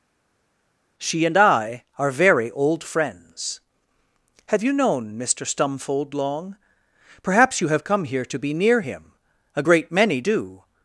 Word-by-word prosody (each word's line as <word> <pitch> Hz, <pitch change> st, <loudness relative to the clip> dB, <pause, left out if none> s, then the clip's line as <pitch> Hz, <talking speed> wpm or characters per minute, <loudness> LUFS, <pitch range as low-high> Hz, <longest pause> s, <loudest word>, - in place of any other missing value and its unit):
She 165 Hz, 0 st, -1 dB
and 165 Hz, +2 st, +1 dB
I 125 Hz, -, +4 dB, 0.2 s
are 140 Hz, 0 st, 0 dB
very 145 Hz, -5 st, +4 dB
old 150 Hz, +3 st, -1 dB
friends. 90 Hz, -, -5 dB, 0.9 s
Have 215 Hz, 0 st, 0 dB
you 270 Hz, +3 st, +1 dB
known 150 Hz, -, -1 dB
Mister 125 Hz, +3 st, -1 dB
Stumfold 140 Hz, +1 st, -3 dB
long? 150 Hz, +8 st, -5 dB, 0.6 s
Perhaps 245 Hz, +7 st, +4 dB
you 170 Hz, -, 0 dB
have 155 Hz, -1 st, 0 dB
come 205 Hz, -3 st, -1 dB
here 130 Hz, -2 st, -4 dB
to 140 Hz, -, -7 dB
be 145 Hz, +2 st, -4 dB
near 225 Hz, +9 st, +3 dB
him; 80 Hz, -, -10 dB, 0.5 s
a 145 Hz, -, -1 dB
great 165 Hz, +1 st, +3 dB
many 185 Hz, -, +3 dB
do." 95 Hz, -, -3 dB
150 Hz, 145 wpm, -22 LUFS, 130-195 Hz, 0.9 s, I